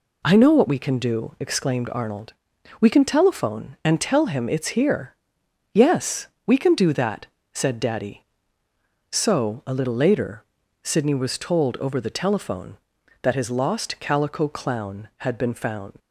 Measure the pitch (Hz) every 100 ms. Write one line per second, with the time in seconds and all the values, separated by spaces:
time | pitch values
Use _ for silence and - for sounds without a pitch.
0 | _ _ 143 208 269 311 - 139 - 127
1 | 120 113 123 _ 135 - 135 123 117 123
2 | 110 104 110 _ _ _ - - 220 294
3 | 269 285 381 - 113 107 131 - 160 160
4 | - 277 294 139 117 156 - - 285 -
5 | 123 _ _ _ _ _ _ 190 277 359
6 | - - - _ - 269 370 330 175 143
7 | 117 101 - _ _ - 139 117 120 113
8 | 104 - _ _ _ _ _ _ _ _
9 | _ - - 170 110 113 - 131 127 117
10 | 160 208 92 107 _ _ _ _ - 170
11 | 147 139 127 - - 170 135 - 135 135
12 | 110 - 185 208 - 90 107 107 _ _
13 | _ _ 127 131 113 123 143 226 - -
14 | - 147 147 - 147 - - 120 101 98
15 | 107 _ 135 113 120 113 120 107 98 _
16 | _